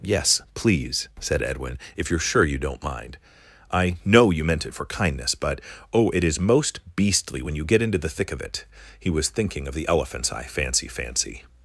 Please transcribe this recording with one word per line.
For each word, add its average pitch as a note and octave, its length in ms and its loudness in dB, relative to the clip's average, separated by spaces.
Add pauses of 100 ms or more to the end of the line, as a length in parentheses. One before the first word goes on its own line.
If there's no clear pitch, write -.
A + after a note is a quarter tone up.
"Yes, - 400 0 (140)
please," C#2 540 0 (100)
said - 240 -2
Edwin, C2 340 -8 (180)
"if F2+ 140 -6
you're E2 160 0
sure - 180 4
you C#2+ 140 0
don't C2+ 260 -6
mind? B1 360 -10 (540)
I F2+ 340 2
know A2 240 8
you D#2 160 2
meant D#2+ 220 0
it - 80 -10
for - 100 -8
kindness, C#2 520 -2
but, C#2+ 260 -4 (320)
oh, A2+ 160 6
it F2 140 2
is E2 140 0
most A#2 420 2 (160)
beastly, G2 460 0
when D2+ 140 -4
you D2 80 -6
get G#2+ 180 4
into G#2+ 160 0
the D2+ 120 -2
thick - 200 -4
of C2 120 -8
it." - 240 -10 (340)
He F#2 100 -2
was D#2 200 0
thinking E2 380 -4
of C2+ 60 -8
the D#2 140 -4
elephants, C2 460 0
I A#1 100 -8
fancy B1+ 440 -2
fancy. A#1 580 -6 (180)